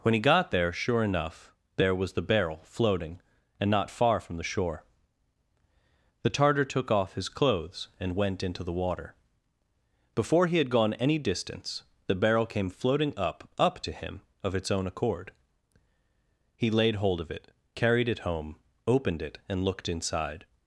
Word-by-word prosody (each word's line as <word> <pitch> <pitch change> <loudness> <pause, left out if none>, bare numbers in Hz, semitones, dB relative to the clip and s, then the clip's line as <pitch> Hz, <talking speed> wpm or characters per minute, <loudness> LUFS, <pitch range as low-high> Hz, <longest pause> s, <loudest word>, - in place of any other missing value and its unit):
When 115 - +4
he 110 - +4
got 155 +10 +6
there 85 -1 +2
sure 115 +6 +1
enough 90 -6 -3 0.2
there 95 0 +4
was 95 0 -3
the - - -1
barrel 85 -4 +1
floating, 90 -2 -1 0.4
and 100 - +1
not 105 -2 +2
far 115 -4 +3
from 85 - -11
the 85 - -4
shore. 85 -6 -3 1.4
The - - +4
Tartar 145 0 +4
took 130 -3 -2
off 95 -3 +2
his 95 - -4
clothes - - 0
and 90 -1 -4
went 100 -2 -1
into 95 0 -4
the 85 -1 -5
water; 85 -2 -3 1.0
before 175 +3 +4
he 175 0 +2
had 145 -6 +2
gone 110 -3 +4
any 150 +6 +2
distance 140 - -4 0.2
the 100 - +2
barrel 110 +4 +3
came 100 -5 -3
floating 140 +8 +1
up - - -4
up - - +3
to - - -5
him - - -11 0.2
of 100 -2 -2
its 95 - -2
own 95 -2 0
accord. 90 - -3 1.2
He 115 - +1
laid 110 0 +4
hold 95 -4 0
of 85 - -8
it, - - -12 0.2
carried 120 +1 +3
it 110 - -1
home, 80 -3 -5 0.3
opened 115 - +2
it, - - -9
and 95 -2 -2
looked 95 -1 -2
inside. 85 -1 -3
100 Hz, 170 wpm, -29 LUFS, 90-115 Hz, 1.4 s, got